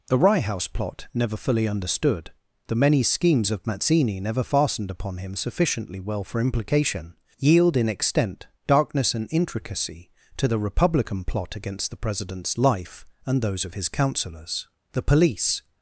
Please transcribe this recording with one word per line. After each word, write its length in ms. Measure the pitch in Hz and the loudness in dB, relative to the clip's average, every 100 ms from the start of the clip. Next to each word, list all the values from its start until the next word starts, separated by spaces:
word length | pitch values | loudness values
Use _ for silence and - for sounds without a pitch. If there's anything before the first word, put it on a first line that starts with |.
| - | 0
The 100 | 131 | 4
Rye 220 | 185 208 | 4 4
House 280 | 101 95 - | 0 -4 -4
plot, 400 | - 98 - - | -4 -4 -6 -6
never 240 | 120 117 107 | -2 -2 -2
fully 300 | - 113 110 | 0 2 2
understood; 640 | 104 90 - 151 90 - - _ _ - | -2 -4 0 0 0 -6 -20 _ _ -4
the 80 | |
many 280 | 113 143 147 | 2 4 4
schemes 480 | 117 - 175 139 107 | 2 2 2 2 2
of 140 | 107 - | -2 -4
Mazzini, 520 | 98 - 165 123 95 | -4 2 2 2 0
never 240 | 101 113 | -2 -2
fastened 460 | 117 139 147 - 95 | 0 2 2 -2 -6
upon 300 | 92 101 90 | -6 -6 -6
him 160 | 92 | -8
sufficiently 640 | 98 120 - 170 - - 95 | -6 -6 -2 -2 -2 -6 -8
well 240 | 95 104 | -6 -4
for 180 | 98 117 | -2 0
implication, 760 | 123 113 107 147 143 92 82 - _ _ | 0 0 0 0 0 -4 -10 -20 _ _
yield 400 | 135 170 175 139 | 4 6 4 2
in 100 | 113 | 0
extent, 600 | 101 - - 110 92 - _ - | 0 -2 0 0 -4 -18 _ 2
darkness 460 | 139 151 143 123 | 2 4 0 0
and 140 | 113 110 | -2 -2
intricacy, 760 | 160 175 - - 95 - 85 - _ _ - | -2 -2 -4 -6 -8 -8 -10 -20 _ _ -2
to 100 | 131 | 0
the 120 | 110 | 2
republican 640 | 104 - 175 160 113 98 | 0 2 4 2 0 -2
plot 320 | 90 107 92 | -2 -2 -6
against 360 | - 98 98 - | -8 -8 -8 -8
the 60 | - | -4
President's 600 | 110 104 95 92 87 - | -4 -4 -6 -8 -6 2
life 480 | 135 98 87 - - _ | 2 2 -6 -16 -20 _
and 160 | - 131 | -2 0
those 220 | 113 95 | 0 -2
of 120 | 90 | -6
his 160 | 101 92 | -6 -4
counselors. 760 | - 139 - 90 80 82 - - _ _ | 0 0 -2 -8 -10 -10 -10 -10 _ _
The 100 | - | -2
police 600 | - 147 170 101 - - _ _ | 4 6 6 2 -4 -4 _ _